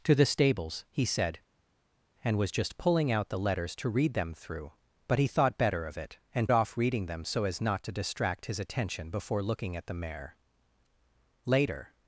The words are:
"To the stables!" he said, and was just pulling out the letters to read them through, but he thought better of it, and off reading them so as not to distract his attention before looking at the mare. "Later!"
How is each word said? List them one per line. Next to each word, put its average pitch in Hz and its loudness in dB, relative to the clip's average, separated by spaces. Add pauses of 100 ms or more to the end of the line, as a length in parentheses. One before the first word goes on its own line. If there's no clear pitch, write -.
"To 151 8
the 139 8
stables!" 120 0
he 131 0
said, 85 -2 (840)
and 110 2
was 101 2
just - -2
pulling 160 2
out 107 0
the 98 -2
letters 90 0
to 127 -2
read 127 2
them 82 -2
through, 78 -10 (360)
but 131 2
he 143 4
thought 135 2
better 87 2
of 78 -8
it, - -10 (140)
and 117 0
off 113 2
reading 117 0
them 82 -6
so 110 -2
as 95 -2
not 107 0
to 107 -8
distract 98 -4
his 101 -6
attention 92 -4
before 104 -2
looking 98 -4
at 85 -8
the 87 -6
mare. 78 -8 (1080)
"Later!" 127 0 (140)